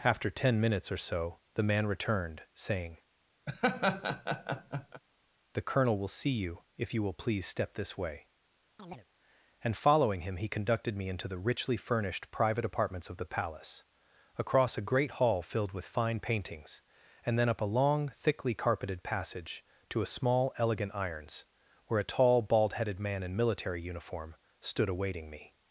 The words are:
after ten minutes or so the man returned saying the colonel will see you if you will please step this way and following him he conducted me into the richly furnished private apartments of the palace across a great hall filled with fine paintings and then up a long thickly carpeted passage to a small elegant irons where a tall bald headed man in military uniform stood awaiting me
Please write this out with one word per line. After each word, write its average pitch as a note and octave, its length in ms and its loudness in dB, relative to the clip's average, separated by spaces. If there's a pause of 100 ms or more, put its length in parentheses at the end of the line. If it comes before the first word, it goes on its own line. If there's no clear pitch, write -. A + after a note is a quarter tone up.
after A#2 280 2
ten A#2+ 280 2
minutes G#2+ 320 2
or F#2+ 60 -2
so E2+ 400 -2 (160)
the - 80 0
man G#2 240 2
returned F#2 560 -2 (140)
saying E2+ 420 -4 (2500)
the - 80 -2
colonel B2 360 2
will G2 120 -2
see - 240 0
you F2+ 300 -2 (140)
if A#2+ 160 -4
you A2+ 80 0
will G2+ 120 0
please G2+ 340 -2
step - 280 -2
this - 220 -4
way D#2+ 300 -6 (1400)
and A2+ 140 0
following C3 440 4
him F#2 160 -6
he G#2+ 100 -4
conducted G#2+ 500 0
me F#2+ 120 -2
into F#2 180 -6
the F#2 100 -4
richly A2+ 400 -2
furnished G#2 540 -2
private A2 340 0
apartments F#2+ 460 -2
of F#2 60 -10
the F#2 80 -4
palace - 580 -6 (520)
across B2+ 440 2
a G2+ 100 -6
great C3+ 320 0
hall G#2 220 4
filled G#2 300 -2
with F#2+ 200 -8
fine A2+ 260 0
paintings F2 600 -4 (420)
and A#2 140 2
then A#2+ 120 4
up A2+ 120 0
a G#2 100 0
long C#3+ 380 2
thickly - 460 0
carpeted G2+ 480 0
passage - 600 -4 (260)
to A2+ 120 0
a F#2+ 60 2
small B2+ 500 2
elegant G#2+ 380 0
irons E2 500 -6 (400)
where A2 140 2
a G2+ 120 -2
tall B2 300 6
bald G#2+ 320 4
headed G#2 260 -2
man G2+ 220 -2
in F#2 140 -4
military G2 480 0
uniform E2+ 520 -8 (240)
stood - 300 0
awaiting F2+ 400 -2
me - 240 -16 (180)